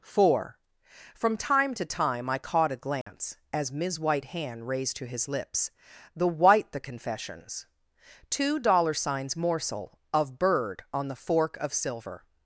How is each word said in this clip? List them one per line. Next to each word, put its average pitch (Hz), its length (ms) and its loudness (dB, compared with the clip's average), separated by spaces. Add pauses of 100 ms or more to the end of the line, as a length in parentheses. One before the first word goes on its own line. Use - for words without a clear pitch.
Four 143 580 2 (540)
From 226 240 0
time 269 380 0
to 180 100 -4
time, 127 420 -2
I 131 120 0
caught 160 320 2
a 131 60 -4
glance, - 600 -8 (160)
as 147 180 -2
Ms 160 280 -4
white' 151 340 0
hand 120 340 -8
raised 131 300 -2
to 127 80 -8
his 120 220 -6
lips, - 420 -4 (460)
the. 175 120 0
white 180 440 6
THE 143 80 -6
CONFESSIONS, 113 880 -10 (640)
two 285 280 0
dollar 180 360 4
signs 135 400 -4
morsel 165 640 -4 (120)
of 139 280 0
bird 135 520 2
on 139 160 -2
the 135 80 -6
fork 160 420 2
of 143 140 -4
silver. 113 540 -6 (200)